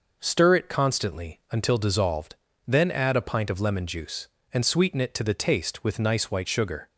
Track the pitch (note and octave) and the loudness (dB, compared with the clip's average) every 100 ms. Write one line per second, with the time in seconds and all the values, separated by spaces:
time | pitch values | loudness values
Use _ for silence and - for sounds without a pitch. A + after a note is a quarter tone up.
0 | _ _ - - E3+ F3+ - - C3+ - | _ _ -4 4 6 6 2 0 0 0
1 | G#2 D#2 E2 - _ A#2 - A#2+ G#2 F#2+ | -4 -4 -10 -12 _ -2 0 2 2 2
2 | F#2 D#2 - - _ _ - C3 F3+ C3+ | 0 0 -8 -20 _ _ 0 2 2 0
3 | C3 B2+ - A2+ G#2 F#2+ G#2 G2 F2 E2+ | 0 0 0 -2 -2 -2 0 -2 -4 -8
4 | D#2 - - _ _ B2 A#2+ D#3+ F#3 C3+ | -8 -12 -14 _ _ -2 0 2 0 0
5 | B2+ - A2 G2+ - A#2 - - A2 - | -4 -2 -2 -2 0 0 -2 -4 -4 0
6 | G#2+ A2+ - G2 F#2 - G2+ D2+ - | 0 0 -2 -4 -2 -2 -2 -4 -12